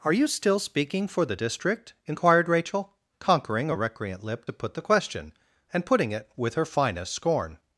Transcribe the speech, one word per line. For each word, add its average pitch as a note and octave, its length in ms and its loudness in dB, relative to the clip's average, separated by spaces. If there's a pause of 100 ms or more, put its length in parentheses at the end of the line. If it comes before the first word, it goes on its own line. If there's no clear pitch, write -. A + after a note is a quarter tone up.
"Are D3+ 100 2
you C4+ 140 4
still G3+ 320 0
speaking F#3+ 480 -2
for F3 180 0
the A2 100 -2
district?" A#2 640 -4 (120)
inquired E3+ 400 4
Rachel, E3+ 480 -2 (240)
conquering C#3+ 500 2
a D3+ 60 0
recreant G2+ 480 -4
lip A2 220 -6
to - 80 -8
put - 220 -6
the E3 80 -8
question, G2 500 0 (400)
and F3+ 140 -2
putting F3 260 2
it G#2+ 240 -8
with A#2 200 -2
her D#3+ 100 0
finest G2 460 0
scorn. F#2+ 460 -2 (200)